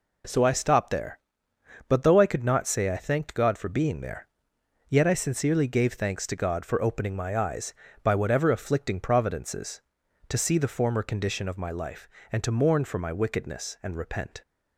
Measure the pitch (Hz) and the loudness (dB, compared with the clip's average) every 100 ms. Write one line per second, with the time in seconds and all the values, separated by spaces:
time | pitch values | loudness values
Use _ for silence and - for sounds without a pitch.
0 | _ _ - 131 127 131 - 135 - 76 | _ _ -4 2 2 2 4 2 2 -6
1 | - - _ _ _ _ _ - - 131 | -6 -14 _ _ _ _ _ -20 0 2
2 | 156 190 196 143 120 127 - - 98 92 | 6 6 6 2 0 0 0 -2 -2 -2
3 | - 147 156 - 117 101 95 110 156 78 | -2 -4 -2 0 2 2 -4 -2 -2 -2
4 | 65 53 - _ _ _ _ _ _ 139 | -8 -12 -16 _ _ _ _ _ _ 4
5 | 160 180 - 127 143 160 135 127 120 - | 4 2 -2 -2 0 2 2 2 0 0
6 | 104 92 - 95 95 85 - - 113 - | -4 -4 -6 -2 -2 -2 -2 0 0 -2
7 | 104 95 90 107 95 62 - - - - | -4 -4 -4 -2 -2 -4 -10 -14 -20 -2
8 | 110 101 104 123 156 117 - 139 - 92 | 0 2 2 4 4 2 0 -2 0 -4
9 | - 120 110 82 - 50 - - _ _ | 2 2 2 -4 -8 -10 -10 -14 _ _
10 | _ _ _ 123 - 165 143 - 120 117 | _ _ _ -4 0 0 0 0 0 0
11 | - 107 98 - 95 92 87 85 80 - | -2 -2 -2 -2 -6 -6 -6 -6 -8 -12
12 | - - - 113 117 113 151 156 135 92 | -20 -20 -6 -4 -2 2 4 2 0 -4
13 | 85 85 110 - 80 64 - - 98 82 | -4 -2 -2 -2 -6 -10 -10 -10 -8 -6
14 | - - - - _ _ _ | -6 -6 -8 -12 _ _ _